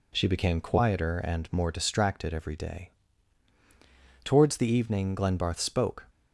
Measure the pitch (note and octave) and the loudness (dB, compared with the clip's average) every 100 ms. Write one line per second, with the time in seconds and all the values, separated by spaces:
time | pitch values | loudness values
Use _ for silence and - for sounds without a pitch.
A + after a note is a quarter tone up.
0 | _ - F#2+ F#2 F2+ E2 - - A#2 F#2 | _ -2 0 0 0 -2 0 2 2 0
1 | E2 F2 D#2+ E2 E2 F2+ E2+ E2 - - | -2 -2 -4 -4 -4 -2 -2 -2 -4 0
2 | G2+ - E2 D#2+ D#2 D2+ E2 E2 F2 _ | 0 0 -6 -6 -8 -8 -8 -10 -16 _
3 | _ _ _ _ _ _ _ _ - - | _ _ _ _ _ _ _ _ -20 -20
4 | - - - C#3 D3+ - A#2+ A#2+ A2 G2+ | -20 -18 4 6 6 4 2 2 0 -2
5 | F#2+ F#2+ G2 F2+ F2 E2 - - G2+ - | -2 0 0 0 -2 -2 -4 -2 -2 -4
6 | - _ _ | -20 _ _